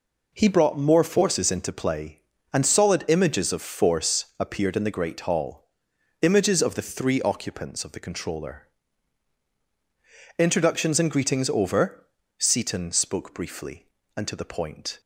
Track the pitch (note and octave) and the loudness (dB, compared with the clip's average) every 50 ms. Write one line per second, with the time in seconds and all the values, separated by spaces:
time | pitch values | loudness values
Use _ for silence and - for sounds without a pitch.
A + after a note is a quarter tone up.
0 | _ _ _ _ _ _ _ - A3 G#3 F#3+ F#3 D#3 C#3+ - D3 C#3 D3 D#3+ E3+ | _ _ _ _ _ _ _ 2 2 4 4 4 4 4 2 0 4 6 6 6
1 | D#3 - - - F#3+ F#3 - - F#2 - F#2+ F2 - - F2+ - - F#2 D#2+ D#2 | 4 4 2 0 2 2 0 -2 -2 -2 -2 -2 -4 -6 -8 -4 -2 -2 -2 -2
2 | D#2 D#2 - _ _ _ _ _ _ _ - C#3 C#3 - - G#3 G#3 G#3 F#3+ E3 | -6 -10 -14 _ _ _ _ _ _ _ -2 0 2 4 4 4 4 4 4 2
3 | - - D#3+ F3+ F#3+ E3 - G2+ E2+ - F2+ D#2+ - - - - G#2 F2 E2+ D#2+ | 2 2 4 4 4 2 2 0 -2 -2 -4 -4 -6 -12 -2 2 2 2 4 2
4 | - - - - - _ _ - G2 - - - G2 F#2+ F2+ G#2+ G#2 A2 - F#2+ | 0 -2 -2 -2 -4 _ _ -6 -6 -6 -2 -2 -2 0 0 0 -2 -2 -2 -2
5 | F2 E2 - - - - F2 D#2+ C#2+ B1+ C2 - _ _ _ _ _ _ _ _ | -4 -4 -6 -8 -4 -2 -2 -2 -2 -6 -10 -18 _ _ _ _ _ _ _ _
6 | _ _ _ _ - E3 F#3+ G3+ G3 G#3 G3 D3+ C#3 A#2 - - - - - - | _ _ _ _ 2 4 4 4 4 4 2 2 0 0 -2 -4 -8 -8 -8 -2
7 | C3 C3 C3 B2+ - G2+ G2+ - - - - - E2+ C#2 C2+ - - D#2 - - | 0 0 0 2 0 0 -2 -2 -8 -12 -10 -10 -12 -10 -10 -12 -12 -10 -14 -12
8 | - F2+ F2 - - F2+ E2 D#2 D2+ C2+ B1+ C#2+ _ _ _ _ _ _ _ _ | -12 -10 -10 -8 -6 -6 -6 -6 -8 -10 -12 -14 _ _ _ _ _ _ _ _
9 | _ _ _ _ _ _ _ _ _ _ _ _ _ _ _ _ _ _ _ _ | _ _ _ _ _ _ _ _ _ _ _ _ _ _ _ _ _ _ _ _
10 | _ _ - - - - _ - E3 E3+ - F3+ D#3+ E3 - - - D#3+ D3+ D#3+ | _ _ -20 -20 -20 -12 _ 0 2 2 4 4 2 2 2 2 -2 0 2 2
11 | E3 D#3 - C#3 C3 - C#3 C3 C3 C3 - A2+ G2 - G2 G#2 E3 F#3+ - - | 2 2 2 0 0 0 0 0 0 0 0 0 0 2 2 2 2 2 -2 -16
12 | _ _ _ _ _ _ _ _ - - - B2+ A2 - - F#2 F2 E2 - - | _ _ _ _ _ _ _ _ 0 0 0 0 -2 -4 -4 -6 -6 -2 -2 -2
13 | - - - F2+ - - _ - F2+ - - - - C#2 - - _ _ _ _ | -2 0 -4 -6 -6 -8 _ -10 -10 -8 -10 -12 -12 -12 -12 -14 _ _ _ _
14 | _ _ _ G#2+ G#2 - - - G#2+ _ - - E2+ D#2 - - - - - - | _ _ _ -8 -8 -8 -8 -10 -10 _ -6 -6 -6 -6 -8 -12 -12 -12 -12 -12
15 | _ | _